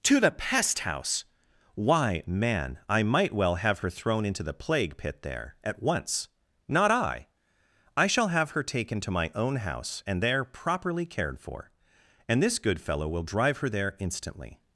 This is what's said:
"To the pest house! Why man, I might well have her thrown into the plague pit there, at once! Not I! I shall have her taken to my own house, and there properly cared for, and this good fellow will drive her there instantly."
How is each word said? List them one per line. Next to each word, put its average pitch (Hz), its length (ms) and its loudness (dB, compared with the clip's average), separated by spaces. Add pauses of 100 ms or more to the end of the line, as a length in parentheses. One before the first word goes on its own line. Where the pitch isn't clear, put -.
"To 277 160 6
the 226 120 6
pest - 480 0
house! - 460 -4 (500)
Why 110 500 2
man, 90 540 0 (100)
I 107 140 4
might 139 300 2
well 92 220 4
have 101 240 2
her 92 100 -2
thrown 110 360 -2
into 98 180 -2
the 78 100 -4
plague 120 440 -2
pit - 240 -6
there, 62 420 -8
at - 180 -4
once! - 460 -2 (400)
Not 196 240 4
I! 80 360 -2 (720)
I 180 100 4
shall 214 220 2
have 160 220 0
her 147 120 -2
taken 110 380 -2
to 98 100 -4
my 85 240 2
own 127 220 0
house, 73 500 -6
and 92 160 0
there 127 220 2
properly 175 600 -4
cared 76 340 -4
for, - 320 -12 (560)
and 117 140 4
this 214 180 2
good 95 200 0
fellow 78 280 -2
will 85 160 -2
drive 113 340 0
her 139 120 -2
there 98 300 -2
instantly." - 600 -8 (140)